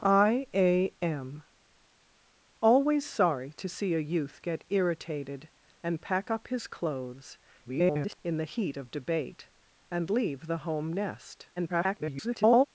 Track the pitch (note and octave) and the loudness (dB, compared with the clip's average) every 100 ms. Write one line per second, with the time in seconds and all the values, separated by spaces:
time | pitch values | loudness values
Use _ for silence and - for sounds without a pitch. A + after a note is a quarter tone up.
0 | G3 G3 G#3 B3 C#4 G#3 F#3 F3+ F#3 _ | 6 6 6 2 0 4 4 4 2 _
1 | E3+ D3 C3 D3 - _ _ _ _ _ | -2 -2 -6 -12 -16 _ _ _ _ _
2 | _ _ _ _ _ _ A3 B3+ C#4+ D4 | _ _ _ _ _ _ 4 6 4 0
3 | C#4 - F3 C3+ C3+ - F#3 - G3 E3 | -2 2 2 2 -6 -8 -10 -4 0 0
4 | D3+ E3+ C#3 - F3 E3 - G3 F3+ E3 | 0 -2 -2 -6 -6 -6 -2 0 2 0
5 | - D3+ C#3 C#3 - _ _ _ E3+ E3 | -6 -6 -6 -10 -14 _ _ _ -4 -4
6 | - F#3+ - A3+ - B3+ - - E3 C3+ | -2 -2 -2 -6 -4 -6 -6 -6 -4 -4
7 | B2+ C3 - - _ _ B2 C3+ F3 D3 | -6 -10 -18 -20 _ _ -8 0 2 2
8 | C#3+ - F3 D#3 D#3 - F3+ C#3 B2+ D3+ | -4 -6 -4 -4 -4 -4 -4 -4 -8 -8
9 | C3 E3 B2+ - - _ _ _ _ F3 | -2 -2 -4 -12 -20 _ _ _ _ -6
10 | E3 A3+ G3+ C3+ D#3+ E3 D#3 D#3 D#3 F3 | -2 0 0 -4 -6 -6 -4 -4 -2 -2
11 | G3+ A#2 - - - - E3+ E3+ F#3 G#3 | -4 -6 -16 -20 -12 -6 -2 0 0 -4
12 | D#3 C#3 A3+ A#3+ A3 A#3+ C#4 | -6 -4 -6 2 6 6 6